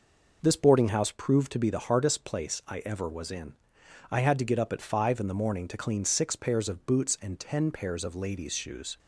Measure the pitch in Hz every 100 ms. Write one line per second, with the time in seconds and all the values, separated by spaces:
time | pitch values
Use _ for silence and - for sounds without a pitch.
0 | _ _ _ _ 160 - 143 131 117 107
1 | 104 - - 139 135 123 113 95 - 120
2 | 147 - - 98 76 - - 95 104 101
3 | 85 82 85 92 76 - _ _ - -
4 | - 120 135 139 120 120 113 - - 107
5 | 110 120 101 95 110 95 87 - - 104
6 | 95 - 160 - - 117 107 87 - 131
7 | 127 - 107 90 - 147 156 - 95 85
8 | 92 85 98 98 73 - - 64 - -